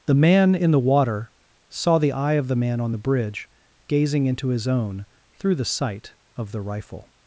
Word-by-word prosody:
The 145 - +2
man 185 +6 +6
in 175 -3 +2
the 145 - +5
water 125 -5 +1 0.4
saw 165 -1 +2
the 150 -3 +1
eye 140 +3 -1
of 145 -3 0
the 130 - -1
man 120 0 -1
on 115 -1 -3
the 115 - -4
bridge 115 -3 -3 0.4
gazing 145 -1 +1
into 130 0 -2
his 120 -1 -2
own 105 -6 -2 0.3
through 195 -2 +1
the 125 - -4
sight 105 +1 -4 0.2
of 110 -4 -8
the 110 - -6
rifle. 105 +1 -10
130 Hz, 200 wpm, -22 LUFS, 115-145 Hz, 0.4 s, man